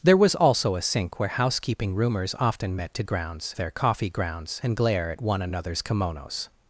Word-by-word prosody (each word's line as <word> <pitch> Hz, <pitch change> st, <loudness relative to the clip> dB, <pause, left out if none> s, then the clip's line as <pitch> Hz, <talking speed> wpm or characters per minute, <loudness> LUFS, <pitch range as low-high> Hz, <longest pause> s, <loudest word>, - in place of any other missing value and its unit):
There 185 Hz, +3 st, +10 dB
was 200 Hz, -3 st, +7 dB
also 140 Hz, -, +4 dB
a 90 Hz, -, -4 dB
sink 90 Hz, +1 st, -1 dB
where 100 Hz, -, 0 dB
housekeeping 120 Hz, -3 st, 0 dB
roomers 105 Hz, -3 st, 0 dB
often 110 Hz, -5 st, 0 dB
met 85 Hz, -3 st, -6 dB
to 120 Hz, -, -2 dB
grounds 85 Hz, -5 st, -5 dB
their -, -, -4 dB
coffee -, -, 0 dB
grounds 80 Hz, -1 st, -5 dB
and 120 Hz, -4 st, -1 dB
glare 105 Hz, -8 st, +1 dB
at 80 Hz, -, -9 dB
one 105 Hz, -3 st, 0 dB
another's 90 Hz, -2 st, -3 dB
kimonos. 85 Hz, -, -3 dB
100 Hz, 190 wpm, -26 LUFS, 85-115 Hz, -, There